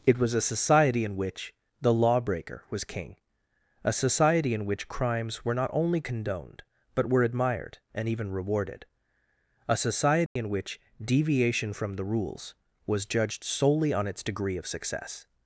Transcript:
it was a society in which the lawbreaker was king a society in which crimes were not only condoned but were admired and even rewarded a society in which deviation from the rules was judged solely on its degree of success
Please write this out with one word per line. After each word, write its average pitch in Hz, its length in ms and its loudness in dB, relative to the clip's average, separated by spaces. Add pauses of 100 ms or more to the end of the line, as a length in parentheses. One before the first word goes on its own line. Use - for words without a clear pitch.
it 123 100 6
was 120 160 2
a 113 80 2
society 123 640 2
in 101 100 -6
which 95 380 -6 (260)
the 117 140 4
lawbreaker 117 760 2
was 104 120 -6
king - 340 -10 (680)
a 117 100 2
society 151 600 2
in 107 100 -4
which 101 220 -2
crimes 117 580 -2
were 117 80 0
not 127 180 -2
only 170 300 0
condoned 104 640 -6 (320)
but 127 160 2
were 127 100 6
admired 123 560 0 (160)
and 110 160 -2
even 110 220 -2
rewarded 95 560 -2 (800)
a 113 100 4
society 147 640 0
in 113 100 -4
which 98 300 -4 (200)
deviation 123 720 2
from 101 260 -4
the 98 80 -4
rules 98 500 -4 (320)
was 104 180 0
judged 110 380 -2
solely 147 500 2
on 101 140 0
its 95 160 -8
degree 98 340 -2
of 85 80 -8
success - 600 -8 (180)